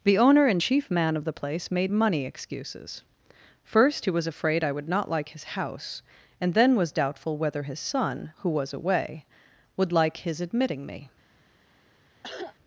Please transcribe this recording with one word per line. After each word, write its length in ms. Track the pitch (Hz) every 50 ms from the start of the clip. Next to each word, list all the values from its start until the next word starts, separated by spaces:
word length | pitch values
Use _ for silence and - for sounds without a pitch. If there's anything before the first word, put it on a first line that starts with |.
| _
The 140 | 202 202
owner 300 | 185 233 269 285 294 294
and 160 | 254 196 175
chief 280 | - - 254 285 - -
man 280 | 180 175 165 160 156
of 80 | 156 151
the 80 | 160
place 400 | 147 - - 143 147 175 - -
made 180 | 180 180 185 190
money 380 | 202 214 220 214 185 147 131
excuses. 760 | 135 - - - _ 139 120 131 - - - - - - - _ _ _ _ _ _ - _ - - _ _ _
First, 420 | - - 220 247 294 285 - -
he 60 | 190
was 160 | 165 170 151
afraid 360 | 165 156 - - 156 156 170 165
I 80 | 147
would 160 | 143 147 143
not 220 | 160 175 202 - -
like 200 | 165 156 147 -
his 260 | - 151 - - -
house, 480 | 202 160 127 - 147 - - - - _ _ - - _ _ _ _
and 140 | - 180 165
then 220 | 214 240 269 262
was 160 | 214 175 156
doubtful 460 | - 165 143 135 147 - - 160 156
whether 260 | 151 156 151 - 147 143
his 160 | 143 135 -
son, 540 | - - - 269 208 143 123 - - 156 - _
who 100 | - 180
was 240 | 156 151 135 139
away, 500 | - 131 127 180 190 156 - - 135 156 _ _ _ _ _ _ _ _ _ _ _
would 160 | - 190 165
like 260 | 175 165 160 160 - -
his 220 | - 170 156 147
admitting 440 | 175 170 - 240 262 240 147 135 139
me. 260 | - 90 95 - - _ _ _ _ _ _ _ _ _ _ _ _ _ _ _ _ _ _ _ _ _ _ - - - - - 202 - _ _